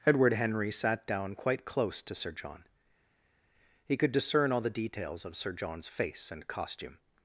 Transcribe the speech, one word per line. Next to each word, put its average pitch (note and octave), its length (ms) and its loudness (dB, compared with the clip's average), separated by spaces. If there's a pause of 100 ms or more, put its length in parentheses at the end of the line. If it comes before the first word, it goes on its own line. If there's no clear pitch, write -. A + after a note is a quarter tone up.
Edward C3 280 8
Henry A2 380 0
sat A2 340 0
down G2 300 -2
quite - 280 0
close - 380 0
to - 140 -10
Sir - 160 -6
John. D#2 320 -10 (1200)
He C#3 120 0
could C#3+ 140 4
discern C#3 420 4
all B2 80 2
the A2+ 100 0
details G2+ 540 -4
of F2 120 -10
Sir - 160 -4
John's E2+ 340 -6
face - 460 -4
and D#2+ 140 -12
costume. - 520 -8 (260)